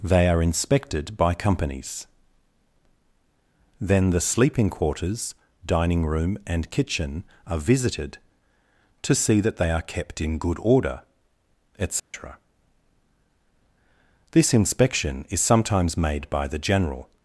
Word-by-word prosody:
They 90 -1 +4
are 85 -1 +3
inspected 85 - -1
by 85 -2 +3
companies. 85 - -3 1.7
Then 95 -1 +3
the 90 0 +2
sleeping 120 - +3
quarters, 105 +7 -4 0.3
dining 85 0 +1
room, 80 +6 -2
and 85 0 -4
kitchen 85 - -3 0.2
are 85 - -3
visited 80 - 0 0.8
to - - +2
see 110 -2 +4
that 110 +2 +1
they 85 -2 0
are 80 0 -1
kept - - -8
in 80 0 -3
good 85 -1 -3
order, 125 +4 +2 0.8
et - - -4
cetera. - - -6 1.9
This 165 -3 +5
inspection 100 - +2
is 95 -4 -1
sometimes 100 -7 +3
made 75 -4 -3
by 70 -2 -2
the 75 - -7
general. 75 -8 -1
85 Hz, 120 wpm, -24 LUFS, 80-105 Hz, 1.9 s, This